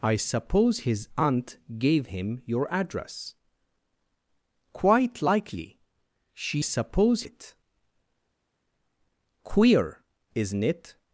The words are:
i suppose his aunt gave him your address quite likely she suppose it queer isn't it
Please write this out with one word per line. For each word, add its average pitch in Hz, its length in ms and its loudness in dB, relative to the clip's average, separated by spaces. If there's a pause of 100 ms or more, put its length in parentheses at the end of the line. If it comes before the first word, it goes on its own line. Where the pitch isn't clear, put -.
i 110 120 2
suppose 202 640 0
his 107 360 -2
aunt 131 420 0 (200)
gave 135 300 0
him 98 400 -6
your 120 260 -2
address - 640 -6 (1400)
quite 240 480 2
likely 151 580 -2 (540)
she - 300 -4
suppose 196 640 0
it - 320 -18 (1900)
queer 196 640 4 (300)
isn't 101 280 -2
it - 360 -4 (160)